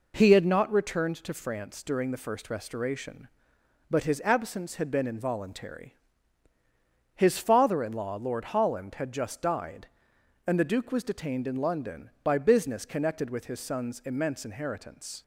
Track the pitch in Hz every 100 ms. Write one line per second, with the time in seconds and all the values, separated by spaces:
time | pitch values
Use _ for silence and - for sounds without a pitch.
0 | _ - 220 196 175 185 214 208 196 180
1 | 165 165 - 160 - 107 101 - - 131
2 | 131 123 - 107 - 107 - 120 127 135
3 | - - 123 _ _ _ _ _ _ 156
4 | 156 143 196 240 220 202 175 - 151 139
5 | 127 113 127 113 95 98 - - - _
6 | _ _ _ _ _ _ _ _ _ _
7 | _ - 185 - - 226 262 170 110 110
8 | 98 101 127 117 - 214 214 104 95 -
9 | 131 127 117 - 170 156 82 101 - _
10 | _ _ _ _ - 175 160 240 - 254
11 | 151 - 156 127 127 131 151 165 110 80
12 | - _ 151 143 143 240 143 113 - 151
13 | 156 156 131 120 - 123 - 131 120 120
14 | 135 131 160 139 117 104 147 101 - -
15 | - -